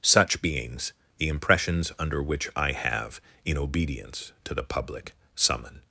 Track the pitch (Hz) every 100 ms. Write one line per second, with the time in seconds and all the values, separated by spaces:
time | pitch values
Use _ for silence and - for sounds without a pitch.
0 | - 110 95 - 82 71 60 62 - -
1 | _ _ 78 73 - 95 - 85 82 -
2 | 80 71 73 73 - - 73 - 62 55
3 | 57 - - - - 76 69 82 78 62
4 | 50 - - _ - - - - - -
5 | - - _ - - 58 58 - -